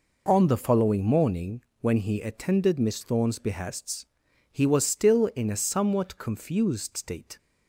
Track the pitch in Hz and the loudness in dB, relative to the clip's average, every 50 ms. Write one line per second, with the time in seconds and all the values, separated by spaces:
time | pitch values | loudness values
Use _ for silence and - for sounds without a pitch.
0 | _ _ _ _ _ - 190 196 190 151 123 - - - 120 113 110 107 104 98 | _ _ _ _ _ 2 4 4 4 4 2 0 2 2 4 4 4 2 2 2
1 | 95 107 135 165 165 117 92 85 87 92 110 120 _ _ _ _ - 117 117 113 | 2 2 4 4 4 2 0 -2 -6 -8 -8 -10 _ _ _ _ -2 0 0 0
2 | 98 107 107 104 - 113 - - - - 185 196 180 190 175 139 117 110 104 - | 0 -2 -4 -4 -4 -8 -10 -8 -4 0 0 2 2 2 2 2 0 -2 -2 -4
3 | - - 120 117 117 117 113 - - 113 95 87 92 90 - - _ - - - | -6 -2 -2 0 0 0 -2 -4 -6 -6 -6 -6 -8 -10 -10 -12 _ -10 -12 -12
4 | - _ _ _ _ _ _ _ _ _ _ - 139 139 147 139 131 - - _ | -12 _ _ _ _ _ _ _ _ _ _ 0 2 2 2 2 2 -2 -2 _
5 | - 208 226 233 226 - - 131 113 107 101 - - - - 196 202 202 196 196 | 4 4 4 4 2 0 -2 -4 -4 -2 -2 -4 -4 -2 -2 0 0 0 0 -2
6 | 185 - - _ - 120 107 - - - 160 208 226 196 131 104 - - _ - | -4 -6 -10 _ -8 -8 -8 -8 -8 -6 -2 0 0 0 -2 -4 -8 -10 _ -12
7 | - - 90 80 - _ - _ _ _ _ _ _ | -10 -10 -12 -12 -12 _ -20 _ _ _ _ _ _